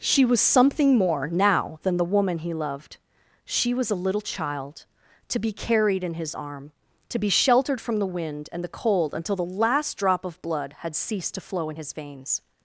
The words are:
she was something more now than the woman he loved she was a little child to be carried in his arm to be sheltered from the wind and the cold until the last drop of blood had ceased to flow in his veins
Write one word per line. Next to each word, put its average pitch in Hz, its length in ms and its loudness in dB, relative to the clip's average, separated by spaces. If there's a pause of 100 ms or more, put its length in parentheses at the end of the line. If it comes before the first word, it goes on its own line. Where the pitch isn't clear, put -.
she - 220 4
was 240 160 4
something 277 560 6
more 160 300 2
now 170 560 2
than 180 140 2
the 175 60 2
woman 185 360 0
he 165 160 -4
loved 147 420 -6 (480)
she - 260 -2
was 247 200 0
a 208 40 2
little 185 240 -2
child 143 640 -6 (440)
to - 80 -4
be 214 140 0
carried 208 520 2
in 170 120 -4
his 160 180 -6
arm 143 380 -8 (380)
to 214 100 -2
be 202 80 0
sheltered 254 540 4
from 220 180 -2
the 202 60 2
wind 160 440 -4
and 175 140 -6
the 175 60 -6
cold 180 440 2
until 190 220 -2
the 175 80 0
last 220 540 0
drop 190 280 0
of 175 160 -8
blood 151 420 -4
had 160 120 -4
ceased - 400 -4
to 196 60 -6
flow 170 280 -4
in 156 100 -8
his 156 180 -10
veins 143 480 -8 (240)